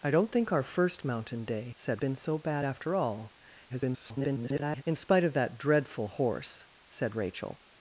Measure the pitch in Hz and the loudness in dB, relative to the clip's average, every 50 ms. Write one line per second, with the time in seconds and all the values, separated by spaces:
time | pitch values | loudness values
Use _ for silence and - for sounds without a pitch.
0 | - 143 135 165 208 226 - 240 233 - 185 147 131 - - 175 175 180 - - | 2 4 4 4 4 4 2 2 2 4 2 0 0 0 2 2 2 2 2 -2
1 | - 139 120 117 113 - 123 117 113 107 117 107 117 120 127 - - - 117 107 | -2 -2 -2 -2 -4 -4 -6 -6 -4 -2 -4 -4 -4 -8 -10 -6 -2 -2 0 0
2 | 147 135 135 131 - - 156 156 156 160 147 147 143 135 131 - - 156 180 196 | 0 -2 -2 -2 -2 -4 -4 -2 -2 -2 -2 0 -2 -2 -4 -4 -2 0 0 2
3 | 147 117 104 110 110 104 - - - - - - - - 127 123 135 127 127 - | 2 0 -2 -4 -8 -12 -16 -20 -20 -20 -20 -20 -12 -8 -4 -2 0 0 -2 -2
4 | - - 113 139 139 139 139 120 117 127 139 139 143 147 151 131 - 170 160 - | -6 -6 -2 0 0 0 0 0 -2 -2 -2 0 0 -2 -4 -2 -2 -2 -2 -2
5 | - - 190 185 175 165 139 143 123 113 117 117 - 143 151 151 135 - - - | 2 4 4 6 6 4 2 2 0 0 -2 -2 2 4 4 4 4 0 -4 -4
6 | 110 104 - - 135 120 80 62 - - - - - - - - - - - - | -4 -4 0 0 0 2 2 0 -4 -8 -8 -8 -14 -18 -20 -20 -20 -16 -6 -4
7 | 131 110 107 110 101 90 - - - 98 - - - - - - | -2 -2 0 -2 -2 -2 -4 -6 -8 -8 -8 -10 -16 -20 -20 -20